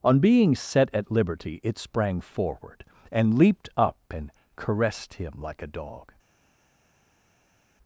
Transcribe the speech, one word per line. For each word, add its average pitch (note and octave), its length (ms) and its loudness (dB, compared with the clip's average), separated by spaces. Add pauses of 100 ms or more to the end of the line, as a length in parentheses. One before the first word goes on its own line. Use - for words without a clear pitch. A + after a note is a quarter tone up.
On C3 160 4
being G3+ 360 6
set - 380 0
at G#2 180 -4
liberty F2 520 -2
it A2 140 -4
sprang G2+ 440 -4
forward, - 640 -8 (280)
and A2+ 260 2
leaped F#3+ 380 2
up G2 220 0 (140)
and D2+ 200 -10 (240)
caressed - 600 -4
him D#2+ 220 -12
like D2+ 240 -14
a E2 60 -12
dog. - 460 -16 (1700)